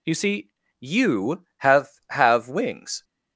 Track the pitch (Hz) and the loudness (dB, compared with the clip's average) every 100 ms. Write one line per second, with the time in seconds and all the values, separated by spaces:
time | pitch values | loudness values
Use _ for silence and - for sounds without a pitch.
0 | - 160 202 208 - _ _ _ 131 208 | -4 -2 -2 -4 -10 _ _ _ -6 -2
1 | 247 113 104 180 _ _ 139 139 135 _ | 0 0 -4 -6 _ _ 4 4 2 _
2 | _ 139 123 120 117 156 - 87 - - | _ 2 2 2 -2 -6 -6 -8 -14 -16
3 | _ _ _ | _ _ _